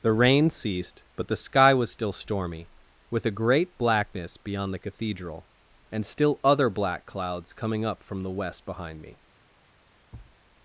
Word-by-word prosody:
The 110 - +4
rain 130 +7 +7
ceased, 95 - -6
but - - -5
the - - -1
sky 135 0 +7
was 125 -3 +1
still 110 -3 -3
stormy, 90 -5 -6 0.4
with 115 0 -2
a 115 - +2
great 130 - +2
blackness 105 -7 0
beyond 100 -1 -5
the 95 - -5
cathedral 100 -5 -8 0.4
and 110 -1 -4
still 150 +6 +1
other 140 -2 +6
black 95 -3 -3
clouds 90 -2 -7
coming 110 -3 -3
up 110 -3 -4
from 95 -2 -8
the 95 0 -6
west 95 -2 -6
behind 85 -5 -10
me. - - -19
105 Hz, 160 wpm, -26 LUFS, 95-120 Hz, 0.4 s, rain